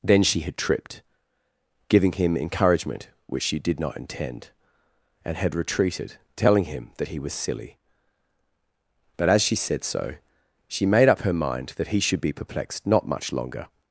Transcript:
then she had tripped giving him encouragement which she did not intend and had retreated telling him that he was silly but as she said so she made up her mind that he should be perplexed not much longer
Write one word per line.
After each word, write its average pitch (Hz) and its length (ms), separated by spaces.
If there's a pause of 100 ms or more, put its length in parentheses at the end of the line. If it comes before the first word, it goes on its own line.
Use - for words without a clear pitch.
then 101 200
she 87 160
had 78 180
tripped - 460 (840)
giving 92 240
him 85 240
encouragement 82 720 (180)
which - 160
she 78 160
did 76 200
not 78 160
intend 64 540 (760)
and 82 120
had 80 180
retreated - 640 (200)
telling 101 280
him 65 320
that 78 120
he 80 120
was 71 140
silly 55 440 (1400)
but 85 120
as 104 120
she - 140
said - 280
so 50 320 (540)
she - 160
made 110 220
up 117 140
her 98 120
mind 65 440
that 80 100
he 101 140
should - 180
be 73 140
perplexed - 520
not 101 220
much - 240
longer 62 380 (220)